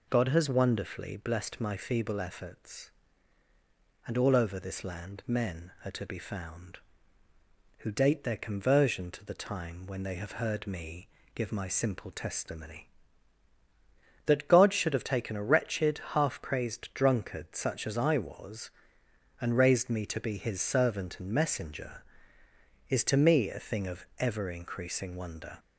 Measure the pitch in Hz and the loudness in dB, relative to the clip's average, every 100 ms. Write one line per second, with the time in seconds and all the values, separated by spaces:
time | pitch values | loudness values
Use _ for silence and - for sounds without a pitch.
0 | _ 120 123 156 143 127 127 110 87 - | _ 2 4 2 4 4 4 2 -2 -8
1 | 95 101 117 113 - - 107 101 - 120 | -8 -6 -2 -2 -4 -6 -4 -4 -2 -2
2 | 110 101 87 - 87 - - - - _ | 0 -4 -4 -8 -14 -14 -18 -18 -18 _
3 | _ _ _ _ _ _ _ _ _ _ | _ _ _ _ _ _ _ _ _ _
4 | - 120 131 131 110 95 95 - 95 85 | -6 2 6 6 4 -2 -6 -6 -8 -8
5 | 90 98 - 120 113 82 87 - 98 - | -10 -10 -2 0 0 -4 -12 -10 -10 -8
6 | 98 90 - 98 82 82 92 - - _ | -8 -10 -8 -8 -8 -12 -16 -18 -20 _
7 | _ _ _ _ _ _ _ _ 110 104 | _ _ _ _ _ _ _ _ -6 2
8 | 135 160 127 110 - 101 123 143 135 - | 2 2 -2 -4 -4 -2 4 4 4 0
9 | 90 - - - - 98 85 90 92 95 | -6 -10 -10 -10 -6 -6 -6 -8 -8 -6
10 | 95 90 104 - 113 107 - 90 80 82 | -4 -4 -6 -4 -2 -2 -4 -6 -8 -12
11 | - _ _ - 110 104 95 - 113 92 | -16 _ _ -6 -4 -2 -4 -2 -2 -4
12 | 95 - 101 - - 80 80 78 - - | -10 -8 -6 -6 -8 -10 -10 -14 -20 -20
13 | _ _ _ _ _ _ _ _ _ _ | _ _ _ _ _ _ _ _ _ _
14 | _ _ - 147 - 175 196 - 156 135 | _ _ 2 2 8 8 10 6 0 0
15 | - 127 - 107 104 156 - - 151 147 | 0 -2 -2 -6 4 2 2 0 0 0
16 | - 151 143 - - 131 120 - - - | -2 2 2 -2 -4 -2 -2 -6 -12 4
17 | 135 123 - 80 78 - 123 - 117 107 | 4 4 0 -10 -10 -4 -4 -2 -4 0
18 | 135 147 76 - 85 110 - _ _ _ | 2 2 0 -10 -12 -12 -14 _ _ _
19 | _ _ _ _ 117 120 131 123 - 113 | _ _ _ _ 0 6 6 6 2 -2
20 | 104 - 113 101 120 95 - 135 123 101 | -2 -4 -4 -4 -4 -4 0 2 2 0
21 | 90 - 92 120 160 - 80 73 - - | -6 -6 -2 0 0 -2 -6 -10 -12 -14
22 | - - - - - _ _ _ _ 127 | -20 -20 -20 -20 -20 _ _ _ _ -2
23 | - 139 156 156 98 - - 107 92 90 | 4 6 8 6 2 -4 -6 -4 -4 -6
24 | - - 127 107 95 87 85 - 87 - | -12 -4 -2 -2 -4 -6 -8 -8 -8 -6
25 | 92 90 87 82 - - _ | -6 -6 -8 -8 -12 -14 _